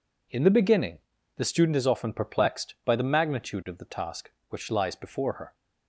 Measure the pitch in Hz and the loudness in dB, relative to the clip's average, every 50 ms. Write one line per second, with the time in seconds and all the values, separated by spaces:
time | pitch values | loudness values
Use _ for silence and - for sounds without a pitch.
0 | _ _ _ _ _ _ - 123 143 185 202 240 196 190 220 185 123 85 87 - | _ _ _ _ _ _ -4 4 4 6 6 6 6 4 4 2 2 -4 -6 -12
1 | _ _ _ _ _ _ _ - 127 - - - 170 160 151 139 120 131 117 - | _ _ _ _ _ _ _ -4 -4 -2 4 4 4 4 4 2 2 2 0 0
2 | - 113 - - 107 - - - 110 110 - - - - - _ _ - 117 117 | -2 -6 -4 -4 -6 -4 0 2 2 2 0 -4 -12 -12 -14 _ _ 0 0 2
3 | 123 131 143 156 165 156 143 120 - - - 98 - - 87 85 101 _ - - | 0 0 2 0 0 0 -2 -6 -6 -6 -8 -6 -6 -8 -12 -12 -14 _ -8 -8
4 | 87 82 - - - - _ _ _ _ - 104 - - 113 104 95 90 - _ | -8 -8 -10 -14 -16 -18 _ _ _ _ -12 -10 -6 -2 0 0 0 -2 -4 _
5 | - - - - 135 123 104 - 80 - _ _ _ _ _ _ _ | -14 -10 -6 -4 -4 -4 -4 -6 -12 -16 _ _ _ _ _ _ _